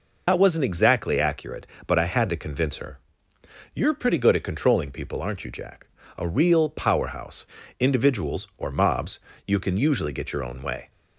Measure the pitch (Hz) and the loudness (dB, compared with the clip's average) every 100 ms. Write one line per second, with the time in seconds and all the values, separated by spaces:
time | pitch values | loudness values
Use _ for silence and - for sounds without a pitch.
0 | _ _ - 185 190 160 127 82 110 127 | _ _ 0 4 4 4 0 4 4 4
1 | 85 71 73 71 62 57 - - - 82 | 0 0 0 -2 -10 -12 -14 -18 0 2
2 | 85 123 107 80 80 71 78 - - - | 2 0 0 -2 -4 -2 -2 -2 -10 -14
3 | _ _ _ _ _ - - - 285 285 | _ _ _ _ _ -20 -14 -2 0 0
4 | 247 156 117 87 - 78 127 107 71 - | 0 4 4 4 -2 0 2 2 0 -8
5 | - 69 87 98 - - - - - _ | -8 -6 -6 -6 -10 -10 -12 -16 -20 _
6 | - - 87 98 175 170 156 - 113 82 | -20 -6 -2 2 4 4 2 0 2 2
7 | 65 62 53 - - - - _ 131 131 | 0 -8 -12 -14 -14 -20 -20 _ 0 4
8 | 139 113 78 78 - _ 71 69 95 62 | 2 2 -4 -4 -8 _ -6 0 0 0
9 | 78 - - - - 98 95 92 147 120 | -4 -10 -14 -16 -2 -2 0 0 0 0
10 | 78 67 73 71 64 64 69 62 - _ | -2 -4 -6 -6 -6 -6 -6 -8 -10 _
11 | _ | _